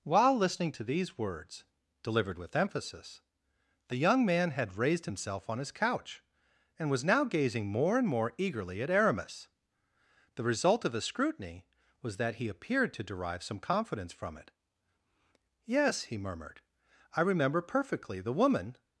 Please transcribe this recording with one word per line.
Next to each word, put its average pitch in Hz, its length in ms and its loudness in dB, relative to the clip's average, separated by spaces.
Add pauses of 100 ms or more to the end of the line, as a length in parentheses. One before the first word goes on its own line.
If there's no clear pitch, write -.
While 226 320 6
listening 180 380 2
to - 100 -8
these 139 360 -2
words, 90 460 -6 (360)
delivered 98 380 0
with 85 160 -12
emphasis, - 680 -4 (680)
the 127 100 -4
young 220 280 4
man 175 240 2
had 113 300 -4
raised 160 260 2
himself 98 420 -6
on 113 120 -4
his 139 120 -8
couch, - 520 -4 (560)
and 156 100 -2
was 127 140 2
now 220 200 4
gazing 127 440 0
more 147 320 2
and 254 80 2
more 117 320 2
eagerly 107 420 -2
at 139 80 -4
Aramis. 185 580 0 (880)
The - 80 -6
result 165 420 2
of 135 80 -2
his 113 120 -2
scrutiny 104 600 -4 (340)
was 104 160 -6
that 117 200 -2
he 120 100 -4
appeared 233 480 -2
to 113 80 -8
derive 90 400 -6
some 104 160 -8
confidence 139 520 -4
from 80 260 -10
it. - 120 -20 (1160)
"Yes," 269 400 2
he 113 120 -6
murmured, 90 440 -8 (540)
"I 156 60 2
remember 170 400 2
perfectly. 175 600 -4
The 110 120 -2
woman 139 440 2 (240)